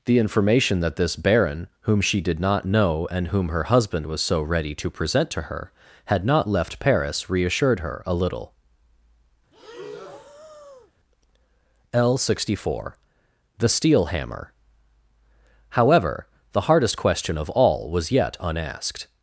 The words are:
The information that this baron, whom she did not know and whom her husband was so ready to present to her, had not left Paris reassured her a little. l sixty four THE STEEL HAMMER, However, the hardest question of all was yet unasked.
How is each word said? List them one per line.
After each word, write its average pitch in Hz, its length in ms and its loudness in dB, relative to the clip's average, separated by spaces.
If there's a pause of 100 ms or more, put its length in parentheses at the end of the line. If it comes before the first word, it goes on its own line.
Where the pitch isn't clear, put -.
The 123 140 4
information 107 600 2
that 82 160 0
this 87 200 0
baron, 92 520 0 (140)
whom 104 200 2
she 95 200 0
did 82 180 -2
not 95 260 -2
know 90 460 0
and 90 160 -4
whom 92 220 -2
her 80 140 -2
husband 95 440 0
was 78 140 -6
so 82 200 0
ready 76 340 -2
to - 140 -6
present 127 420 -2
to 80 120 -6
her, - 280 -10 (340)
had 95 200 0
not 139 240 2
left 92 300 -2
Paris 82 500 0
reassured 92 520 0
her 76 240 -8
a 90 80 -2
little. 87 400 -4 (3500)
l 120 240 2
sixty - 440 -2
four - 360 -6 (640)
THE 117 100 2
STEEL 147 380 4
HAMMER, 64 460 -6 (1160)
However, 123 580 2 (240)
the 101 80 2
hardest 156 360 2
question 87 400 0
of 78 140 -4
all 73 400 2
was 87 220 -2
yet 123 260 2
unasked. - 680 -6 (140)